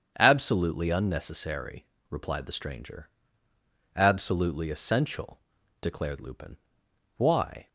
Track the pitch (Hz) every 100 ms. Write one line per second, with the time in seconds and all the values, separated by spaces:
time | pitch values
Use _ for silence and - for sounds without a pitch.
0 | _ - 123 143 - 98 85 80 85 87
1 | 101 78 - 82 82 71 62 62 _ _
2 | _ 69 - 69 69 - - 62 - -
3 | - _ _ _ _ _ _ _ _ -
4 | 98 95 - 90 87 73 80 76 - 113
5 | 151 - - - _ _ _ _ 85 -
6 | 76 69 67 - - - _ _ _ _
7 | _ _ 131 160 - - -